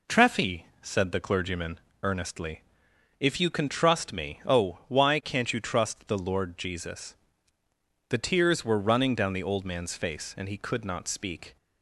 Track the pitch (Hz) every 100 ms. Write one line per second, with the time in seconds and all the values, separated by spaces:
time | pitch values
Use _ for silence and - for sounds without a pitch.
0 | - - 240 - 117 85 - _ - -
1 | 92 92 - 98 95 87 82 82 _ _
2 | 98 92 85 - 82 76 _ _ _ _
3 | _ _ 135 - 175 - 143 - 165 165
4 | - 92 73 71 - 131 95 85 - 127
5 | 139 151 - 135 120 117 - 120 110 -
6 | - 104 92 95 90 87 95 87 - 87
7 | - _ _ _ _ _ _ _ _ _
8 | _ 120 - 180 175 165 117 107 101 120
9 | 131 113 98 95 87 101 92 87 87 -
10 | 92 - - - 98 101 - 123 104 87
11 | - - 101 82 - _ _ _